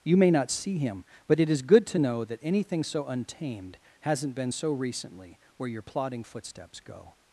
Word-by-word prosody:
You 170 Hz, +4 st, +5 dB
may 185 Hz, -2 st, +8 dB
not 140 Hz, -6 st, +3 dB
see 195 Hz, -2 st, -2 dB
him, 115 Hz, -, -4 dB, 0.2 s
but 155 Hz, +1 st, +5 dB
it 165 Hz, -1 st, +4 dB
is 155 Hz, -3 st, +2 dB
good 210 Hz, -, +8 dB
to 180 Hz, -, -1 dB
know 120 Hz, -6 st, +1 dB
that 115 Hz, 0 st, -9 dB
anything 175 Hz, -1 st, 0 dB
so 145 Hz, -1 st, -4 dB
untamed 120 Hz, -, -8 dB, 0.2 s
hasn't 145 Hz, -3 st, -2 dB
been 130 Hz, -2 st, -3 dB
so 155 Hz, +5 st, -2 dB
recently 105 Hz, -9 st, -7 dB, 0.2 s
where 130 Hz, -2 st, -6 dB
your 110 Hz, -2 st, -8 dB
plodding 135 Hz, -1 st, -5 dB
footsteps 115 Hz, -, -14 dB
go. -, -, -19 dB
135 Hz, 195 wpm, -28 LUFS, 120-160 Hz, 0.2 s, may